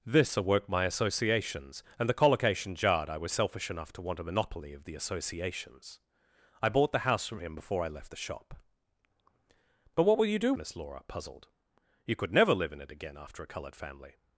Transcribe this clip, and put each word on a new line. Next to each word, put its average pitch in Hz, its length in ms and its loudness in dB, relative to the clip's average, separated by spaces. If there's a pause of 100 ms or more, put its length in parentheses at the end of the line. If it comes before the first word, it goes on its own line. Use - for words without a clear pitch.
This 123 300 4
awoke 101 320 4
my 92 180 2
associations, 98 960 -2 (160)
and 117 100 2
the - 60 2
collocation 117 580 4
jarred 82 360 2
I 78 80 -4
was 82 140 -4
selfish - 380 -2
enough 82 240 -8
to - 80 -10
want 87 180 -4
a 85 40 -8
monopoly 82 500 -2
of 71 120 -16
the 80 100 -10
associations. 82 1040 -8 (640)
I 110 80 2
bought 139 220 4
the 127 140 -2
house 123 220 2
from 110 120 -10
him 82 140 -8
before 85 300 -2
I 82 40 -2
left 76 240 -10
the 82 60 -12
shop." - 480 -10 (1300)
"But 165 80 4
what 208 140 6
will 220 80 6
you 208 140 2
do 247 160 2
Miss - 200 -10
Laura, 71 320 -10
puzzled. - 400 -10 (580)
"You 117 100 0
could 87 160 -4
never 180 220 6
live 82 200 0
in 71 80 -12
it 71 100 -14
again 73 260 -12
after 73 240 -14
a 76 60 -10
coloured 71 280 -10
family?" 69 420 -14 (200)